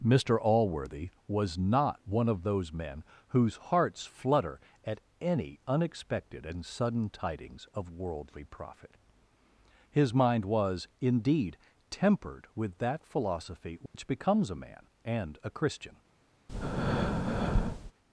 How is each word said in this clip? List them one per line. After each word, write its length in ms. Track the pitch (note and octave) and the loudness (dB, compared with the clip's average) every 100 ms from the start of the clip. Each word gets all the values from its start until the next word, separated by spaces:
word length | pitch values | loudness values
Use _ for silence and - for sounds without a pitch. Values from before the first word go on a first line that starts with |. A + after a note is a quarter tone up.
Mister 360 | A2+ C3 - A2+ | 6 6 6 2
Allworthy 720 | G#2+ A2+ G#2 D2+ C2+ D2 F2 _ - | 6 4 4 0 -6 -8 -10 _ -4
was 320 | G#2 G2+ D#2+ | 0 0 0
not 400 | F#2 B2+ C#3+ - | 4 4 2 -2
one 220 | - G#2+ A#2 | -2 0 2
of 140 | G2+ | 0
those 320 | F#2+ G2 E2 | 0 0 -2
men 300 | E2 D#2 C#2+ - - _ | -6 -8 -10 -14 -20 _
whose 300 | B2+ A2+ - | 2 2 0
hearts 460 | - F3 C3+ - | 0 2 2 -2
flutter 560 | - - C3 C#3+ E2 C2+ - _ | -16 -6 2 2 2 -10 -20 _
at 160 | - G#2+ _ _ | -10 -10 _ _
any 400 | F3 E3 D2 C#2+ - | -2 -2 -2 -10 -2
unexpected 760 | C#3+ E3+ - - A#2 - - | 0 0 -4 -6 -6 -6 -12
and 220 | D2+ F2 | -8 -8
sudden 460 | E2+ - A#2+ A#2 G#2+ | -8 -2 0 0 -2
tidings 560 | - F2+ D#2 - - - | -4 -6 -6 -10 -16 -12
of 160 | - F2 | -10 -10
worldly 520 | E2+ F#2 D#2 D2 D2 | -8 -6 -6 -10 -16
profit. 540 | C#2+ - D2+ - - _ _ _ _ _ _ _ _ _ _ | -16 -14 -14 -14 -20 _ _ _ _ _ _ _ _ _ _
His 200 | D3 C3+ | 2 4
mind 320 | B2 B2 A#2 | 6 4 2
was, 440 | F#2+ A2 G2 F#2 - _ | 0 0 2 -2 -8 _
indeed, 540 | B2+ B2 A2 E3 F#2 - _ _ _ | 0 2 2 0 0 -6 _ _ _
tempered 560 | - F#3+ G3+ - C2+ - - | 2 4 4 0 -14 -12 -4
with 220 | A2 F2+ | -4 -2
that 280 | A#2+ D#3 - | -2 -2 -4
philosophy 720 | D3+ G#2 E2 - E2+ E2+ E2+ | -2 0 -2 -6 -12 -10 -10
which 260 | - - - | -14 -16 -6
becomes 420 | C3+ - G#3+ C#3+ | -2 2 2 2
a 60 | D2+ | -4
man 320 | A#1+ - _ _ | -10 -18 _ _
and 340 | - A#2 E2+ D2+ | -4 -4 -4 -8
a 60 | A2 | -12
Christian. 480 | - D3+ - - - _ _ _ _ - - - - - A#3 F#3 - - - - - - - - _ _ | -2 -2 -2 -16 -20 _ _ _ _ -12 -8 -4 -2 0 0 0 -2 -2 -2 2 2 0 -4 -12 _ _